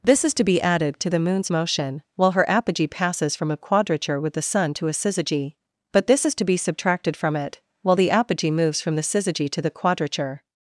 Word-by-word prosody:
This 260 +5 +5
is 310 - +3
to 240 - +2
be 190 -5 +3
added 165 -4 0
to 180 - -2
the 170 - +2
Moon's 185 +3 -1
Motion, 155 -4 -1
while 185 0 +4
her 185 -1 +2
Apogee 190 -7 +1
passes 170 -3 -1
from 160 -2 -3
a 150 - -2
Quadrature 160 -6 0
with 155 0 -4
the 160 - -3
Sun 165 -3 0
to 160 - -4
a 155 - -1
Syzygy; 155 -7 -2 0.4
but 200 +2 +4
this 265 +5 +5
is 310 -3 +1
to 220 - -1
be 185 -2 +2
subtracted 175 -1 -1
from 155 -2 -2
it, 145 -1 -6 0.2
while 185 -2 +4
the 185 -1 +3
Apogee 185 -8 +1
moves 160 -1 +1
from 165 -2 -2
the 155 - -1
Syzygy 165 -4 -1
to 165 - -4
the 160 -2 -2
Quadrature. 145 -6 -2
170 Hz, 225 wpm, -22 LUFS, 155-190 Hz, 0.4 s, This